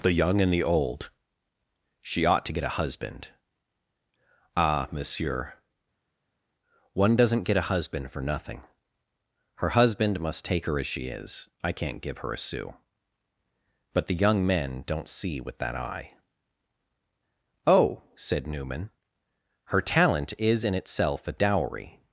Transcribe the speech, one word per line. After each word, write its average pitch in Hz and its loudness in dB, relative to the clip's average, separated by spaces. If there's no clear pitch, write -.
"The 95 4
young 87 4
and 92 4
the 87 2
old!" 73 0
"She - -2
ought 87 4
to 80 -4
get 78 -2
a - -4
husband." - -6
"Ah, 76 2
monsieur, 71 -2
one 104 4
doesn't 117 4
get 98 2
a 87 0
husband 80 -2
for 71 -8
nothing. 67 -4
Her 85 0
husband 107 4
must 80 -2
take 87 0
her 73 0
as 67 -2
she 64 -6
is; 52 -6
I 85 -2
can't 64 -6
give 69 -8
her 57 -6
a 57 -4
sou. 50 -4
But 85 0
the 90 -2
young 98 2
men 69 0
don't 78 -4
see 76 -2
with - -10
that 60 -6
eye." 87 -10
"Oh," 165 4
said 71 -2
Newman, 73 -6
"her 95 2
talent 101 2
is 110 2
in 98 0
itself 82 -2
a 80 -6
dowry." 69 -2